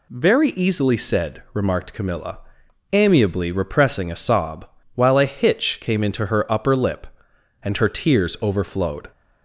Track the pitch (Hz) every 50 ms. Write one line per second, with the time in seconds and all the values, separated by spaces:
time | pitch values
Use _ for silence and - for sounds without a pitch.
0 | _ _ 120 123 131 180 233 277 320 262 - 180 180 190 180 - 135 131 123 107
1 | - - 113 92 85 76 - - - - - 104 101 98 90 90 - - - -
2 | 101 92 87 80 76 85 85 - - - - _ - _ _ _ _ _ - 202
3 | 208 202 185 143 110 92 82 92 87 87 87 95 95 - - 151 143 127 - -
4 | 92 85 82 - - - 117 101 82 80 78 - - - _ _ _ - - 123
5 | 123 131 131 139 139 135 - - - 202 - - - - - - - - 113 104
6 | 107 104 101 - 110 95 110 107 - - 110 107 - 135 135 131 120 92 76 -
7 | - - - _ _ _ _ _ _ _ _ _ - 101 101 - - - - -
8 | - 165 139 107 90 82 - - - 101 95 101 95 - - 98 90 80 73 76
9 | - - _ _ _ _ _ _